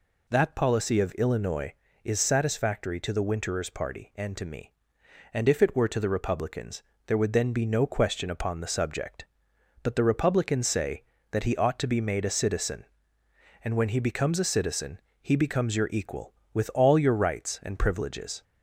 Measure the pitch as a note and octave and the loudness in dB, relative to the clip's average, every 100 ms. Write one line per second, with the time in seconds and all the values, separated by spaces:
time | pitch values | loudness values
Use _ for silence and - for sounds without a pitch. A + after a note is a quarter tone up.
0 | _ _ _ B2 C3+ - C3+ A#2 - A2 | _ _ _ 0 0 0 2 2 2 2
1 | F#2+ - B2 A#2+ G2 D2+ C#2 _ _ _ | 2 0 0 2 0 -2 -6 _ _ _
2 | - G#2 - C3+ D3 - A2 G2+ F#2 F2 | -4 -2 2 2 0 -2 -4 -2 -6 -4
3 | - G#2 G2+ G#2+ G2 F#2 F2+ - C#2 A#1+ | -2 -2 0 -2 -2 -4 -6 -6 -6 -8
4 | - - G2+ F#2+ F2 C2+ G1+ _ _ _ | -14 -10 -8 -8 -10 -10 -16 _ _ _
5 | _ - - A2+ A2+ C#3+ G3 B2+ A2+ A2+ | _ -20 -8 0 2 4 4 4 0 0
6 | G2+ F#2+ - E2+ D#2 - A#1 - _ _ | 0 0 -2 -4 -4 -8 -12 -16 _ _
7 | - A2 G#2+ A#2 B2 A#2+ A2 A2 C#3 - | -2 0 4 2 2 0 0 2 0 2
8 | G#2+ - F2+ F2 F#2+ E2+ E2 - D#2+ - | 0 0 -6 -4 -4 -4 -6 -2 -2 -4
9 | - - - _ _ _ _ _ - A#2+ | -8 -12 -20 _ _ _ _ _ -4 2
10 | A#2 A2 F3+ F#3 - C3+ A#2+ F2+ C#2+ C2+ | 2 4 2 2 0 -2 0 -2 -2 -6
11 | _ _ _ G#2+ G#2+ - A2+ - B2+ A#2+ | _ _ _ -2 0 2 0 0 -2 0
12 | A2 G2+ G2 - G#2+ F#2 - E2+ - _ | 0 -2 -2 -2 -2 -2 -4 -8 -14 _
13 | _ _ _ _ _ _ A2+ A2+ A2 B2 | _ _ _ _ _ _ -2 0 2 2
14 | A#2+ - C#3+ E3+ F3+ G#2+ F2 - C#2 - | 0 0 0 0 0 0 -2 -4 -8 -12
15 | _ _ - C#3 D3 C3 A#2+ G#2+ G#2+ G#2+ | _ _ 0 0 2 0 0 0 0 -2
16 | - C2 - _ _ A2 A2 C3+ C3 D#3 | -4 -10 -12 _ _ -2 -2 4 6 6
17 | C#3 A2 F#2 C2 - - - G2 G#2+ F#2 | 4 4 2 0 -8 -8 -10 0 0 0
18 | C#2 - - - _ _ | -6 -8 -10 -12 _ _